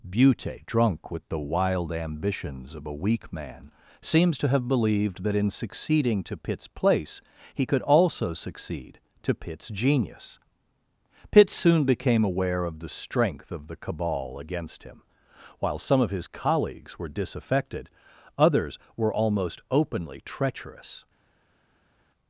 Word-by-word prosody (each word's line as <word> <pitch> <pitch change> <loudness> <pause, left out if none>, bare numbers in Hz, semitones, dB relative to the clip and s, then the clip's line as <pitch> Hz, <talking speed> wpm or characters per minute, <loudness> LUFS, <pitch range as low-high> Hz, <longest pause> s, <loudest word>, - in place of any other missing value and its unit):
Bute, 125 +7 +3
drunk 115 -9 +1
with 80 -1 -8
the 80 - -3
wild 85 +3 -1
ambitions 80 -4 -5
of 75 -1 -11
a 75 - -6
weak 105 +10 -2
man, 75 -7 -11 0.3
seems 165 0 +4
to 145 - +1
have 135 -2 +2
believed 105 -7 +1
that 105 -1 0
in 105 0 +2
succeeding 120 0 0
to - - -7
Pitt's - - -7
place - - +1 0.3
he 135 - 0
could 135 -1 +1
also 150 - +4
succeed 85 - -8 0.2
to - - +1
Pitt's 80 +5 -11
genius. 120 - -1 0.9
Pitt 210 -2 +10
soon 170 -5 +4
became 125 -3 +3
aware 90 -2 0
of 80 -2 -6
the 85 - -9
strength - - -2
of 75 0 -9
the - - -9
cabal 75 -6 -4
against 80 +2 -8
him. - - -18 0.6
While 75 - -2
some 135 - +3
of 125 - +2
his 95 -4 -5
colleagues - - -2
were - - -7
disaffected, - - -3 0.5
others - - +4 0.2
were 110 -1 0
almost 105 -5 0
openly 130 - -1
treacherous. - - -6
100 Hz, 135 wpm, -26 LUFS, 80-125 Hz, 0.9 s, Pitt